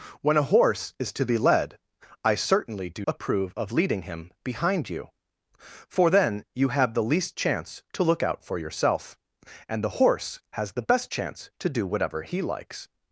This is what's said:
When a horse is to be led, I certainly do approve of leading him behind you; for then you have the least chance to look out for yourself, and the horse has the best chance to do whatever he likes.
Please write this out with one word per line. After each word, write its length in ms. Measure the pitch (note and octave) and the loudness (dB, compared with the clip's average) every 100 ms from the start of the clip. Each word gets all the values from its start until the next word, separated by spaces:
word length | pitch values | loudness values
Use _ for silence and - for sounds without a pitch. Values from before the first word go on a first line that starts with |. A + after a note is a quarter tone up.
| - - | -20 -2
When 140 | C#3+ | 2
a 60 | D#3 | 2
horse 540 | C3+ G#3 D#3 G2+ - _ | 4 4 4 2 -8 _
is 160 | B2 | -6
to 140 | - A#2+ | -2 0
be 100 | A#2 | 4
led, 400 | C#3 A#2+ D2 - _ _ - - | 4 4 0 -8 _ _ -20 -2
I 100 | A2+ | 0
certainly 560 | - - G3 - G#2 F2+ | 0 2 2 2 -6 -6
do 160 | F#2+ G2+ | -4 -4
approve 460 | - - G#2 F#2 | -4 -2 0 0
of 160 | - G2 | -4 -2
leading 320 | B2 F#3 G2+ | 0 0 -2
him 300 | F2 E2 E2 _ | -4 -10 -12 _
behind 460 | C3 A#2+ E3+ G3 B2 | -10 -2 -2 -2 -4
you; 220 | D#2+ - _ _ _ _ _ | -8 -8 _ _ _ _ _
for 540 | - - - - F3 | -20 -20 -4 2 4
then 340 | F#3+ C#3+ G#2 - | 6 4 -2 -8
you 180 | B2 C3+ | -2 0
have 240 | C#3 B2 | 2 2
the 80 | A2+ | 0
least 320 | A2+ E3 - - | 0 0 -2 -4
chance 480 | E3+ G2 D#2+ - _ | -2 -2 -4 -16 _
to 100 | - | 0
look 220 | E3 E3 | 0 2
out 180 | F2+ D2+ | 0 -2
for 140 | - F2+ | -4 -6
yourself, 580 | D#2+ - C3+ F2 - - _ _ - - - | -4 0 0 0 -6 -20 _ _ -20 -20 -8
and 160 | A2 | -4
the 160 | G#2 - | -4 2
horse 380 | B3+ - - - _ | 2 2 -6 -14 _
has 180 | - G#2+ | -8 -6
the 100 | - | -6
best 300 | A2+ B3 - | 0 0 0
chance 380 | - F2 - - _ | -6 -6 -8 -20 _
to 80 | E3+ | -4
do 180 | B2 F#2+ | -2 -2
whatever 360 | G2 E2+ D#2 | 0 -2 -4
he 200 | D#2 F3+ | -6 -6
likes. 460 | C#3+ C#2+ - - - _ _ | -4 -6 -10 -16 -18 _ _